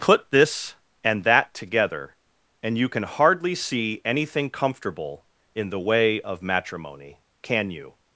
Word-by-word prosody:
Put - - +4
this - - +4 0.3
and 110 -3 +1
that - - +5
together, - - -2 0.5
and 110 +1 -2
you 125 +2 +1
can 115 -4 -3
hardly 170 - +3
see 115 -10 -3
anything 145 +3 -1
comfortable 135 0 -5 0.3
in 110 -3 -5
the 100 - -6
way 110 +2 +3
of 95 -2 -9
matrimony, 80 -7 -6 0.2
can 105 -5 -1
you?" 85 - -13
110 Hz, 140 wpm, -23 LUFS, 95-130 Hz, 0.5 s, that